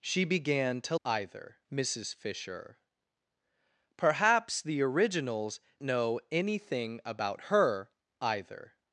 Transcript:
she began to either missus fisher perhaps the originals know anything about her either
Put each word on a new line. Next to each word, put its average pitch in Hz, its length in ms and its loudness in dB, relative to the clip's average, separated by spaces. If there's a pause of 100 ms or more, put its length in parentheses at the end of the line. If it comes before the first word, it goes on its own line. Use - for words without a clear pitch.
she 185 240 0
began 139 560 0
to 165 220 -2
either 107 540 -4 (140)
missus 127 420 -4
fisher - 680 -10 (1160)
perhaps 208 680 4
the 151 200 -2
originals 135 800 0 (200)
know 120 380 0 (100)
anything 156 760 -2
about 107 380 -4
her 131 460 4 (300)
either 107 540 -4 (180)